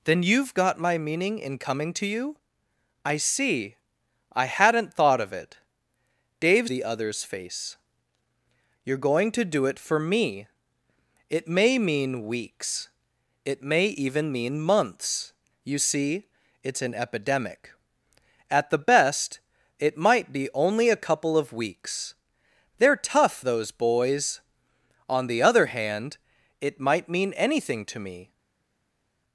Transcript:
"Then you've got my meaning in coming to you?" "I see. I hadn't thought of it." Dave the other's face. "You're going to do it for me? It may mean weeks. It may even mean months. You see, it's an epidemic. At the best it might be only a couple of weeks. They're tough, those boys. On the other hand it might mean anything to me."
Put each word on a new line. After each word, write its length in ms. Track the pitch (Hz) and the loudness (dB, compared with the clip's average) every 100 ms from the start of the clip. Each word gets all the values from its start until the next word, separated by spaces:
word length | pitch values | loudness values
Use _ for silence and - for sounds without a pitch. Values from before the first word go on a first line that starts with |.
"Then 180 | - 170 | 2 2
you've 300 | 175 240 269 | 4 2 2
got 260 | - 185 160 | 0 0 2
my 180 | 175 170 | -2 0
meaning 400 | 151 160 190 214 | -2 -4 -4 -4
in 200 | 139 135 | -8 -8
coming 340 | - 139 160 | -4 -4 -4
to 140 | 175 202 | -4 -4
you?" 300 | 220 277 302 _ _ _ _ _ _ | -4 -6 -10 _ _ _ _ _ _
"I 120 | 143 151 | -4 -2
see. 580 | - - 277 143 104 _ _ _ _ _ _ | -2 0 0 -2 -4 _ _ _ _ _ _
I 120 | 120 | -4
hadn't 480 | 131 - 208 233 202 | -2 4 6 6 -2
thought 280 | - 147 127 | 4 4 4
of 120 | 101 | 0
it." 240 | 95 76 - _ _ _ _ _ _ _ _ | -6 -12 -20 _ _ _ _ _ _ _ _
Dave 320 | 160 214 233 | 4 4 2
the 180 | 127 | -4
other's 400 | 113 113 110 104 | -4 -4 -6 -6
face. 540 | - 95 90 - - - _ _ _ _ _ _ _ _ _ _ | -10 -12 -12 -12 -12 -16 _ _ _ _ _ _ _ _ _ _
"You're 260 | - 135 139 | -6 -2 2
going 220 | 151 214 | 2 2
to 120 | 226 196 | -2 -2
do 200 | 151 135 | 0 0
it 140 | - | -2
for 200 | - 156 | -2 -2
me? 480 | 156 214 175 98 104 _ _ _ _ _ _ _ _ | 0 0 -2 -4 -16 _ _ _ _ _ _ _ _
It 180 | - - | -6 0
may 300 | 175 226 262 | 2 4 4
mean 480 | 196 147 131 127 107 | 2 0 -2 -4 -4
weeks. 640 | 120 98 _ - - - _ _ _ _ _ - | -6 -6 _ -8 -8 -10 _ _ _ _ _ -8
It 160 | 135 | -6
may 240 | 139 156 208 | 0 0 0
even 460 | 190 135 143 156 | 0 -4 -2 -2
mean 280 | 127 120 147 | -2 -4 -2
months. 720 | 160 208 120 - - - - _ _ _ | 2 2 0 -6 -8 -8 -10 _ _ _
You 140 | 135 143 | -8 -2
see, 500 | - 147 143 175 _ _ _ _ | -2 0 -2 -4 _ _ _ _
it's 200 | 131 131 | -10 -6
an 120 | 127 | -6
epidemic. 800 | 113 120 117 101 135 104 - - _ _ _ _ _ _ _ _ | -4 -6 -6 -2 -2 -4 -10 -20 _ _ _ _ _ _ _ _
At 200 | 143 - | 0 0
the 80 | 156 | -2
best 640 | 147 240 139 143 - - _ _ _ _ | 6 6 6 0 -8 -12 _ _ _ _
it 180 | 151 151 | -2 2
might 340 | 190 240 170 | 2 2 0
be 180 | 135 135 | -6 -4
only 360 | 131 170 220 233 | 0 0 2 2
a 140 | 214 | 0
couple 340 | - 156 165 160 | -2 -2 2 0
of 160 | 143 | 0
weeks. 600 | 113 110 87 - - - _ _ _ _ _ _ _ | -6 -6 -8 -12 -10 -12 _ _ _ _ _ _ _
They're 320 | 262 285 - | 4 4 2
tough, 320 | 285 285 - | 4 4 2
those 320 | 127 117 107 | -2 -2 -4
boys. 720 | - 117 120 123 143 - - _ _ _ _ _ _ - | -2 2 2 2 -2 -4 -8 _ _ _ _ _ _ -4
On 200 | 127 127 | -2 0
the 140 | 117 | 4
other 260 | 165 233 151 | 4 6 2
hand 500 | 123 107 104 131 - _ _ _ _ | -2 -4 -4 -8 -14 _ _ _ _
it 200 | 143 - | -8 -2
might 280 | 135 160 175 | 0 0 0
mean 240 | 175 196 | -4 -2
anything 520 | - 214 302 - 117 101 | -2 0 0 -2 -8 -8
to 140 | 117 | -12
me." 320 | 98 87 92 _ _ _ _ _ _ _ _ _ _ | -12 -14 -18 _ _ _ _ _ _ _ _ _ _